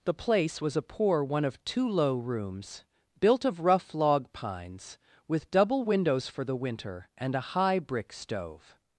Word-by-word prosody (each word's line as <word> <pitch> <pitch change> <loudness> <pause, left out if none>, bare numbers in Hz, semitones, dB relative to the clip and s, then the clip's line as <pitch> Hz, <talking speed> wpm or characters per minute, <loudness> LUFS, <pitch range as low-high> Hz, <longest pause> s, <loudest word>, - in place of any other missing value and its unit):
The 175 - 0
place 185 -10 +1
was 155 0 -1
a - - +2
poor 190 -8 +1
one 145 +2 -1
of 130 -7 -3
two 255 +1 0
low 155 - +2
rooms, 105 -6 -7 0.3
built 240 +7 +5
of 220 -11 0
rough 180 0 +3
log 145 -4 +2
pines, 90 0 -10 0.3
with 160 -1 -2
double 210 +8 +4
windows 185 - +2
for 135 - -6
the 135 - -2
winter 110 -8 -7
and 130 +2 -3
a 130 - -4
high 190 0 +3
brick 130 - -6
stove. 80 -5 -10
145 Hz, 175 wpm, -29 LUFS, 120-185 Hz, 0.3 s, built